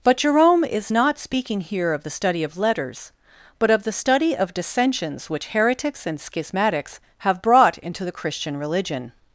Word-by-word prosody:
But 250 0 +5
Jerome 315 +5 +5
is 215 -6 -4
not 245 +7 +2
speaking 255 -8 -4
here 175 -2 -2
of 150 0 -6
the 155 - -10
study 170 0 -1
of 155 +4 -8
letters, 220 +2 -3 0.5
but 225 -1 +2
of 220 -2 +4
the 220 - -3
study 270 +8 +2
of 190 -2 -2
dissensions 180 - -2
which 155 -2 -5
heretics 245 +6 0
and 155 -3 -5
schismatics 165 0 -3 0.2
have 190 -2 0
brought 245 +4 +6
into 175 +3 -9
the 180 - -5
Christian 150 -3 -6
religion. 150 -5 -4
200 Hz, 175 wpm, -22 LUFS, 165-250 Hz, 0.5 s, brought